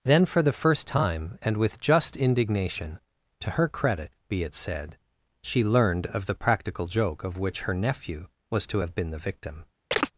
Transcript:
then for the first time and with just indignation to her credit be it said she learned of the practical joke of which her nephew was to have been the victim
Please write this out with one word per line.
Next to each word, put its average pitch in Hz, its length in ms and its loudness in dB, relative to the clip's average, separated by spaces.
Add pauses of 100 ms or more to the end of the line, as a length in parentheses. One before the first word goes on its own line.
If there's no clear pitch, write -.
then 156 220 6
for 170 160 2
the 147 120 4
first - 340 2
time 87 560 -2
and 110 140 0
with 110 220 0
just - 380 2
indignation 104 840 0 (400)
to - 120 -4
her 165 180 2
credit 87 440 -2 (180)
be 90 160 0
it 76 100 -8
said 76 420 -4 (460)
she 120 220 0
learned 104 420 4
of 98 200 -4
the - 140 -4
practical 104 460 -2
joke 87 380 -2
of 90 140 -6
which 95 240 -2
her - 120 -4
nephew 92 540 -4 (240)
was 110 160 0
to 104 120 -2
have 85 160 -2
been 82 180 -4
the 80 140 -10
victim 78 380 -8 (540)